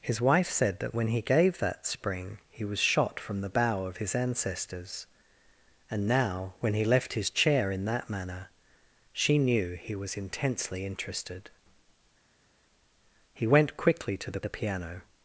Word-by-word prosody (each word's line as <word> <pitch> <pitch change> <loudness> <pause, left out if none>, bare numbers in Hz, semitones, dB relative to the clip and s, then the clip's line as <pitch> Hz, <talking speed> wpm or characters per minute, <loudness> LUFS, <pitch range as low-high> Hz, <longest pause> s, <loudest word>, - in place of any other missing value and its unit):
His 120 -1 -2
wife 165 +8 +5
said 100 -1 +1
that - - -5
when 115 -1 0
he 115 0 0
gave 170 - +4
that - - -3
spring 95 +2 -4
he 110 - -8
was 105 -1 -4
shot - - +3
from 100 -1 -6
the 100 -1 -7
bow 115 -5 +2
of 95 -1 -8
his 105 0 -2
ancestors, 95 -7 -3 0.9
and 105 -2 -2
now 95 -7 0
when 115 -3 0
he 110 +1 +1
left 125 +3 +3
his 100 -5 0
chair 135 -11 +4
in 95 0 -4
that 115 +3 -3
manner 95 -2 -7 0.6
she 150 - +4
knew 115 -10 +2
he 105 +5 -7
was 100 0 -6
intensely 100 -2 -3
interested. 95 - -7 1.8
He 115 - -3
went 145 +3 +6
quickly 150 - +1
to - - -8
the - - -6
the - - -5
piano. 90 -4 -6
105 Hz, 160 wpm, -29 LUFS, 95-120 Hz, 1.8 s, went